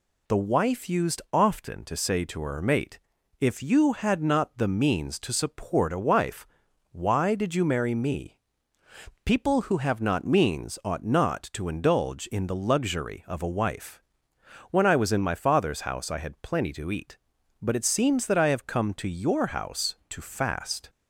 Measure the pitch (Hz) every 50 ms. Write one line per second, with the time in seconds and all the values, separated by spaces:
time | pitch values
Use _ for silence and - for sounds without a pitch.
0 | _ _ _ _ _ _ 110 101 101 101 117 147 202 254 254 - - - 175 175
1 | 170 170 - - - _ - 151 196 214 175 - - - 52 50 - - 82 82
2 | - - 98 90 87 - - 80 76 71 71 76 85 113 147 123 67 - - -
3 | _ _ _ _ _ _ _ _ 139 127 - - 131 143 226 294 302 294 240 -
4 | - 214 196 165 156 156 151 156 147 - _ 120 117 101 95 101 139 151 113 82
5 | 73 69 67 - - - 123 - - 151 _ - - - - 143 92 78 87 92
6 | 104 139 196 226 95 65 - - - _ _ _ _ _ _ _ _ _ - 87
7 | 87 98 117 139 165 196 220 202 214 185 160 180 180 156 131 123 120 120 120 117
8 | 120 143 123 76 58 - _ _ _ _ _ _ _ _ _ _ _ _ - -
9 | - - _ _ _ - 156 - _ 277 277 262 - - 196 151 127 143 123 110
10 | 110 107 95 87 - 104 143 202 170 107 80 69 58 57 - - - 101 87 65
11 | - 104 127 170 151 95 65 - - - - - 92 85 80 82 82 156 170 127
12 | 76 65 65 65 - - - 101 95 90 92 95 95 107 135 147 131 95 87 82
13 | 69 55 52 - _ - 92 78 87 87 87 98 110 98 69 - - - - _
14 | _ _ _ _ _ _ _ _ _ - - - - _ - 185 196 202 170 131
15 | 110 95 110 101 98 87 85 - - 135 151 151 92 76 73 - - - 65 64
16 | - - 80 76 78 76 67 _ - - 170 170 117 78 69 - 76 85 107 87
17 | - - - _ _ _ _ _ _ _ _ _ 104 110 117 120 - - - -
18 | 233 277 277 254 - - 202 180 156 151 143 131 _ - - 123 110 104 98 -
19 | - 98 87 85 101 151 240 311 262 147 85 65 50 50 - - - - - _
20 | _ _ - - - - - - 139 113 69 - - - - - - - _ _
21 | _